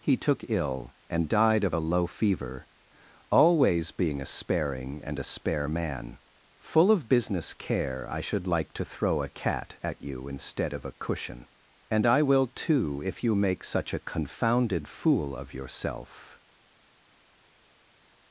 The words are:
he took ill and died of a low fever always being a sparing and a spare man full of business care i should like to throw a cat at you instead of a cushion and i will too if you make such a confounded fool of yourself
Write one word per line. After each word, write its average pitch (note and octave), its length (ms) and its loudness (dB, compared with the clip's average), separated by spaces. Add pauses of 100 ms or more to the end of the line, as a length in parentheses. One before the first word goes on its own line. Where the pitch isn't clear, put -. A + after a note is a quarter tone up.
he C3+ 160 2
took - 320 0
ill C#2 440 0 (160)
and E2+ 200 2
died A2 340 4
of F2+ 120 0
a D#2+ 120 0
low F2 200 2
fever C#2 600 -2 (640)
always A#2 640 4
being D2+ 280 0
a C2+ 60 -6
sparing D2 800 -4
and C#2+ 160 -6
a C2 40 -4
spare D2+ 440 -4
man D2 500 -4 (400)
full F3 320 2
of D#3+ 180 2
business G#2+ 440 2
care C2+ 580 -2
i D#2 120 -4
should F#2 260 -2
like E2 260 0
to - 120 -4
throw E2+ 360 0
a C#2+ 60 -2
cat - 560 -6
at E2 180 -6
you C2+ 260 -6
instead C#2+ 440 -4
of C#2+ 140 -8
a C#2 80 -6
cushion B1+ 520 -6 (440)
and G#2+ 160 2
i B2+ 160 4
will C3+ 280 4
too D#2 540 0
if F#2 180 -4
you A2+ 140 2
make G2 280 2
such - 280 -4
a D#2+ 80 -2
confounded G2+ 880 0
fool D#2+ 480 0
of C2+ 180 -10
yourself - 840 -8 (1900)